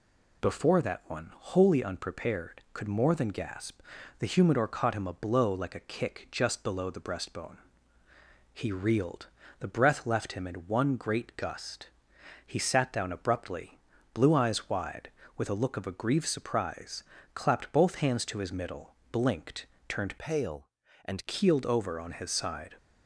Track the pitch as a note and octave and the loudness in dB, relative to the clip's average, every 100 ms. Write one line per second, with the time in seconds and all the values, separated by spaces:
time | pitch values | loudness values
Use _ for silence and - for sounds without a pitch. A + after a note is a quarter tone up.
0 | _ _ _ _ G2+ - C#3+ F3+ A2+ - | _ _ _ _ -2 2 4 4 2 -4
1 | - D#2+ D#2+ - - F3+ G3 C#3+ G#2+ F#2 | -8 -10 -10 -18 0 6 6 6 2 -4
2 | F#2 - A#2+ G2 E2+ - _ - G#2 G#2 | -6 -2 -2 -2 -6 -16 _ -8 -4 2
3 | C#3 E3+ A2+ F#2 E2 - - - - - | 2 2 0 -4 -8 -10 -14 -16 -20 -18
4 | - - A2+ - F3 C3 A2 - B2 G#2 | -18 -6 0 6 6 6 0 0 -2 0
5 | F#2+ E2+ G#2 B2+ A2 F#2+ F2 F2 - - | -6 -4 2 4 4 2 -4 -8 -14 -6
6 | G#2+ - - - A#2+ - A2+ F#2 F#2 F2 | -6 -6 -12 -2 0 0 -4 -2 -4 -6
7 | F2+ F2 - F2 E2 - - _ _ _ | -6 -6 -6 -10 -14 -16 -20 _ _ _
8 | _ - - - _ - A2+ F#2+ G#2 A2+ | _ -20 -20 -20 _ -6 -4 0 2 2
9 | F2 - - _ - - G2+ A2+ C3+ C#3+ | 0 -8 -18 _ -20 -12 -8 4 4 4
10 | A#2+ A2+ - G2+ F2+ F2+ E2+ A2+ C#3 B2 | 0 -2 -2 -8 -8 -8 -2 2 2 0
11 | A2 A2+ - - F2+ - - - - _ | 0 -2 -4 -6 -6 -6 -14 -16 -20 _
12 | _ _ - - - A#2+ - C3 B2+ A2+ | _ _ -20 -20 -8 -4 2 2 2 -2
13 | F#2 E2+ - A#2 - F2 - - _ _ | -4 -2 0 0 0 -10 -10 -20 _ _
14 | _ - C3+ D#3 A#2 G#2 - G2 D#2 D2 | _ 4 6 6 2 0 -2 -2 -2 -8
15 | - _ - - A2 G2+ B2+ - F#2+ F2+ | -16 _ -18 -6 -4 0 -2 -2 -8 -4
16 | A2+ D#3 - - - A2+ F2+ - - - | 0 2 0 -6 -2 -2 -2 -8 -12 -14
17 | - - - - - B2 - C#3+ F3+ - | -14 -20 -16 -2 0 0 2 4 4 2
18 | C#3+ A#2+ - G#2 F#2+ F#2+ F2 - - _ | 0 0 -2 -4 -4 -4 -6 -8 -14 _
19 | _ A2 B2+ E2+ - - - _ _ - | _ 0 0 0 -8 -16 -16 _ _ -4
20 | G2 - - D#3 G#2 D2 _ _ _ _ | -4 -6 -4 -2 -2 -6 _ _ _ _
21 | - F#2+ - - G3 D3 A#2 A#2+ G2 E2 | -8 -8 -6 2 4 4 2 0 0 -6
22 | E2+ - F2+ - F#2 D#2 D#2 - _ _ | -8 -10 -4 -4 -4 -6 -12 -18 _ _